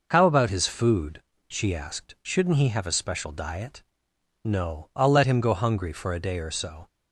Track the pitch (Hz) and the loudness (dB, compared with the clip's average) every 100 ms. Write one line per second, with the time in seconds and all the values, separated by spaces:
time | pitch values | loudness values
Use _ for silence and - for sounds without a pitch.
0 | _ 165 185 147 120 92 - - 120 104 | _ 4 6 6 2 0 -4 2 2 2
1 | 73 78 _ _ _ - 104 85 71 - | -2 -12 _ _ _ -4 -2 -2 -8 -12
2 | _ - - - 180 147 139 107 87 - | _ -18 -4 0 2 4 2 0 -4 -4
3 | - 87 82 78 76 85 120 - _ _ | -4 -6 -6 -8 -8 -8 -10 -14 _ _
4 | _ _ _ _ 110 101 85 78 - - | _ _ _ _ -2 -2 -2 -6 -12 0
5 | 135 143 135 123 113 101 120 107 90 - | 4 6 4 2 2 0 0 0 -4 -6
6 | 95 87 95 90 80 - - 80 85 _ | -6 -4 -4 -6 -6 -8 -10 -12 -20 _
7 | _ | _